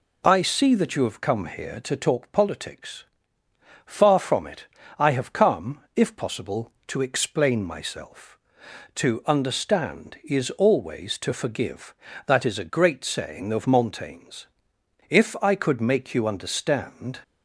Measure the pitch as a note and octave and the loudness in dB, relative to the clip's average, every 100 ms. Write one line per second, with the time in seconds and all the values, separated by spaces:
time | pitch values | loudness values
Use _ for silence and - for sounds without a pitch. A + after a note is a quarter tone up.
0 | _ _ E3+ F#3+ E3+ - C#4 A#3 D3+ D3 | _ _ 4 4 2 2 2 4 0 0
1 | A#2+ - - A2+ E2 - D#2 F#2+ - C#3+ | 0 0 -2 -2 -4 -10 -10 -10 -6 -2
2 | - B2 - - G3+ - - - - - | 0 0 0 0 0 -2 -12 -14 -18 -18
3 | - _ _ _ _ _ _ - - - | -20 _ _ _ _ _ _ -20 -18 4
4 | G#3 F#3+ - A2+ D2 - - _ - - | 6 6 2 -2 -2 -16 -20 _ -20 0
5 | D3+ B2 - - G#3 F#2 G2 D3 _ - | 2 2 -4 4 4 4 -8 -12 _ 0
6 | A3+ - G#2 - G2 G#2 A2+ _ - C3+ | 0 0 -6 -6 -6 -6 -6 _ -8 -4
7 | C3 - - - C#3+ A#2 F#2 E2 - D2+ | -2 -2 -2 2 2 2 -2 -8 -10 -12
8 | - - - _ _ _ - - - - | -16 -18 -20 _ _ _ -20 -20 -14 -2
9 | C#3+ A2 - D3 C3 - - G3 A#2 C#2+ | 0 0 0 0 0 -4 0 0 0 -8
10 | - - - C#3 B2 - G3+ D#3 E2 D2+ | -16 -20 -4 -2 -2 2 4 4 0 -12
11 | F#2+ - - - B2 A2 G2+ A#1+ - _ | -8 -6 -4 -4 -6 -4 -4 -6 -18 _
12 | - - - C3 B2 G2+ E2 D#3+ F3 C3+ | -20 -12 2 2 2 -4 -6 2 2 2
13 | - - D2+ D#2 G2 A2 C3 B2+ A#2 - | -8 -6 -8 -10 -4 -2 2 2 2 -6
14 | D#2 C#2 - - - _ _ _ _ _ | -12 -14 -20 -20 -20 _ _ _ _ _
15 | _ F3 A3+ - G3+ G3+ - A#2+ A2+ C3+ | _ 2 2 0 0 0 0 0 0 0
16 | C3 B2+ A2 F#2+ F#2 - - C3+ - - | 0 -2 -2 -4 -6 -6 0 -2 -2 -12
17 | A#2+ C3 _ _ | -12 -12 _ _